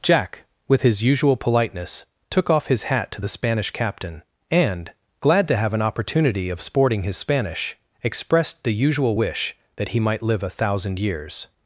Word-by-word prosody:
Jack, - - +2 0.2
with 135 -1 +4
his 110 -4 +3
usual 140 +1 +4
politeness, 115 -8 -1 0.2
took 185 -2 0
off 155 -2 +3
his 125 -6 +3
hat - - -1
to - - -8
the 100 - -4
Spanish 115 -2 +1
captain, 95 -8 -5 0.3
and, 95 - +1 0.3
glad 190 +1 +4
to 140 - +2
have 110 0 -1
an 110 - 0
opportunity 110 -2 0
of 90 0 -4
sporting 130 -8 +2
his 95 -1 0
Spanish, 125 - -1 0.2
expressed 165 -1 +1
the 115 -4 0
usual 130 -2 +1
wish 115 +1 -2 0.2
that - - -4
he 120 - -1
might 110 -1 0
live 110 -3 -1
a 95 - -3
thousand 100 -2 -2
years. 80 -7 -2
110 Hz, 175 wpm, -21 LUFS, 100-135 Hz, 0.3 s, with